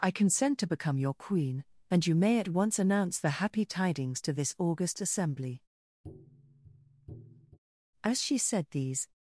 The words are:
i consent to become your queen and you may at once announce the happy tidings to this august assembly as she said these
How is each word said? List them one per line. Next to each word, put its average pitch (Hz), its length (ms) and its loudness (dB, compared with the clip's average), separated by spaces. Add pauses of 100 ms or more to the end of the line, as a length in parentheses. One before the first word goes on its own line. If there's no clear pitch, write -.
i 190 60 4
consent 262 500 2
to 190 80 -2
become 147 300 0
your 135 160 0
queen 139 500 -2 (280)
and 175 140 4
you 165 100 4
may 214 240 4
at 185 80 -2
once 190 320 0
announce 196 400 2
the 147 220 0
happy 208 240 0
tidings 147 580 -2
to 151 100 -2
this 139 240 -2
august 170 420 -2
assembly 135 640 -4 (2500)
as 226 180 0
she - 160 0
said 202 360 -2
these 131 360 -4 (200)